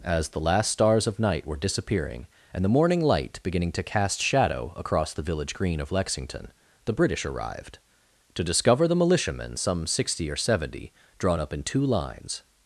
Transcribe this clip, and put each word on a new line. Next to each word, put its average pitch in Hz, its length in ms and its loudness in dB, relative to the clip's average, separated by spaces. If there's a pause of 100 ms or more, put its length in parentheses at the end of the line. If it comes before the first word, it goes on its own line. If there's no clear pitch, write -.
As 82 260 0
the - 100 -6
last 85 320 2
stars 110 340 4
of 107 140 -2
night 98 260 0
were 76 100 -4
disappearing, 73 720 -4 (260)
and 92 100 0
the 95 60 2
morning 165 320 4
light 90 420 2
beginning 87 300 0
to 90 100 -2
cast - 380 0
shadow 85 540 0
across - 380 -2
the - 80 -6
village 76 320 -4
green 85 260 -2
of 71 120 -6
Lexington, - 640 -4 (320)
the 113 80 -2
British 135 320 0
arrived, 57 540 -8 (540)
to 92 100 -2
discover 127 440 4
the 170 80 2
militiamen, 76 600 2
some 87 280 -2
sixty - 440 -2
or 73 60 -4
seventy, - 580 -2 (240)
drawn 87 220 2
up 78 140 -4
in 73 100 -4
two 139 220 0
lines. 69 580 -2 (220)